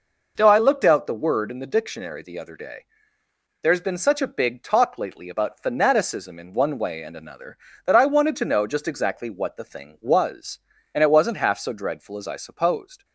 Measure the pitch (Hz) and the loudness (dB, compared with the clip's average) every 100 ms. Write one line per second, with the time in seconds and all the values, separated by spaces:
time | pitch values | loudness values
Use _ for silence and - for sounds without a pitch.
0 | _ _ _ - 214 208 233 285 185 151 | _ _ _ 4 6 8 4 4 4 4
1 | - 110 156 123 104 127 135 220 220 113 | 2 -4 0 0 -2 -8 -2 -4 -4 -12
2 | 90 76 82 87 82 80 71 53 _ _ | -10 -10 -10 -12 -12 -14 -14 -14 _ _
3 | _ _ _ _ _ _ 156 180 - 180 | _ _ _ _ _ _ 0 0 -2 -2
4 | 269 294 277 - 123 123 - 220 247 - | 0 0 -4 -2 -2 -2 0 2 2 -2
5 | 101 87 87 90 107 - 135 123 214 254 | -8 -8 -8 -2 -4 -2 -6 0 2 2
6 | - 110 90 85 87 101 147 135 98 80 | 0 -8 -10 -16 -8 -2 -2 0 -4 -6
7 | 78 82 78 65 64 - - - - 214 | -10 -14 -16 -16 -18 -20 -20 -10 2 4
8 | 277 294 294 - 185 110 107 143 - 139 | 4 2 0 -2 0 0 0 -4 -4 -2
9 | 104 - 117 92 92 - 113 71 71 80 | -4 -2 -10 -6 -6 -6 -14 -14 -18 -14
10 | 117 175 127 64 - - _ _ _ 151 | 2 2 2 -6 -16 -18 _ _ _ 0
11 | 151 151 185 165 120 101 - 104 95 80 | 6 6 4 0 0 0 -6 -6 -6 -6
12 | - 104 98 71 - _ 175 170 - - | -10 -10 -8 -10 -12 _ -2 -2 -8 -20
13 | _ | _